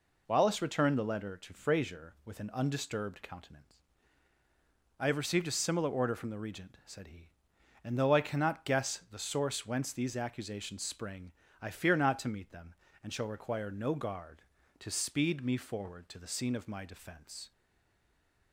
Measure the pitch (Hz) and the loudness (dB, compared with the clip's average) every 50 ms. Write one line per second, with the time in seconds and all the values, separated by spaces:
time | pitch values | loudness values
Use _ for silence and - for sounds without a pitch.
0 | _ _ _ _ _ - 110 143 185 208 208 - 175 147 - - 151 143 143 123 | _ _ _ _ _ 2 6 6 6 6 4 0 -2 -2 2 4 4 4 4 4
1 | 107 107 110 107 104 101 95 87 - - 85 - - 147 151 165 127 - 90 78 | 2 0 0 -2 -4 -6 -10 -10 -14 -18 -18 -2 2 4 4 4 4 0 -4 -12
2 | 78 85 - _ _ 110 101 - 101 104 - 127 135 143 139 139 - - - 107 | -14 -16 -18 _ _ -14 -10 -8 -8 -6 -2 0 0 0 0 -2 -4 -2 -2 -2
3 | 104 101 90 - - - 90 90 - - 73 73 - _ - _ _ _ _ _ | -2 -2 -6 -8 -10 -10 -10 -12 -12 -16 -20 -20 -20 _ -20 _ _ _ _ _
4 | _ _ _ _ _ _ _ _ _ _ _ _ _ _ _ _ _ _ _ _ | _ _ _ _ _ _ _ _ _ _ _ _ _ _ _ _ _ _ _ _
5 | 123 143 147 147 143 - - 175 170 156 - - - - 170 175 160 143 131 131 | 2 2 2 2 0 2 2 2 2 2 -2 0 2 2 2 2 2 2 2 2
6 | 127 120 117 - - 113 107 104 110 107 98 95 92 92 - - _ - - 104 | 2 2 2 -2 -4 -6 -6 -4 -6 -6 -8 -8 -14 -16 -18 -20 _ -16 -14 -14
7 | 95 80 80 85 85 - _ _ _ _ _ _ _ _ _ - - 117 120 123 | -14 -16 -16 -18 -20 -20 _ _ _ _ _ _ _ _ _ -12 -4 -2 2 4
8 | 135 135 147 151 147 - 147 143 151 160 165 - _ - 131 135 127 - - - | 8 8 8 8 6 4 0 4 4 2 2 0 _ 4 4 4 4 0 -4 -6
9 | - - 107 104 - - - 143 143 139 135 - - 107 120 131 139 - - 127 | -8 -14 -10 -8 -6 -2 0 2 2 2 0 -4 -4 -2 0 0 0 -2 -2 -2
10 | 123 131 113 120 120 117 - - 107 104 104 101 104 - 101 92 - - - - | -2 0 0 -2 -2 -2 -4 -6 -6 -6 -6 -6 -6 -8 -8 -6 -6 -6 -6 -6
11 | 117 101 95 95 92 87 - _ _ _ - _ 110 110 - - - 165 180 156 | -8 -8 -8 -10 -12 -14 -16 _ _ _ -14 _ -8 -8 -6 0 4 4 4 6
12 | 143 135 131 - - 127 107 98 90 _ - 87 82 85 87 _ _ _ _ - | 6 4 4 2 -2 -2 -2 -2 -8 _ -14 -16 -16 -16 -18 _ _ _ _ -14
13 | - 107 - - 117 107 107 104 - - 117 110 107 104 98 101 110 131 160 147 | -10 -8 -4 -4 -4 -4 -4 -8 -4 -4 -2 -2 -2 -4 -4 -2 0 0 0 0
14 | 123 107 98 90 82 78 76 - _ _ _ _ _ _ _ _ - 110 - - | -2 -4 -4 -6 -8 -12 -18 -20 _ _ _ _ _ _ _ _ -8 -4 -2 -2
15 | - - - 147 151 165 175 143 123 123 127 123 - - 123 104 98 92 87 87 | -2 0 2 2 2 2 2 0 0 0 0 0 -2 -6 -6 -6 -6 -8 -10 -14
16 | 87 _ - 92 87 85 - - 127 123 123 113 - - 104 98 95 87 92 - | -16 _ -16 -14 -8 -6 -4 -2 0 0 0 -2 -2 -6 -8 -8 -8 -10 -14 -16
17 | - 92 85 76 76 - - - - - _ _ _ _ _ _ _ _ _ _ | -14 -16 -16 -16 -16 -16 -14 -14 -14 -16 _ _ _ _ _ _ _ _ _ _
18 | _ _ _ _ _ _ _ _ _ _ | _ _ _ _ _ _ _ _ _ _